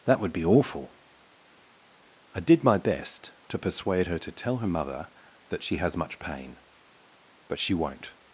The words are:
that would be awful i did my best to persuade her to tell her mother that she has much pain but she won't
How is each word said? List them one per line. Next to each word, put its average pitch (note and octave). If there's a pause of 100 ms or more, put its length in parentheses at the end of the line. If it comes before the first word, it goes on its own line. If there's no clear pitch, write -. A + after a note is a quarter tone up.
that -
would F#2+
be E2
awful E2+ (1400)
i -
did D3
my A2+
best - (180)
to -
persuade F#2
her E2+
to -
tell B2
her A2+
mother D2+ (400)
that E2+
she F#2
has F2
much D#2+
pain C2+ (880)
but -
she -
won't C#2+ (180)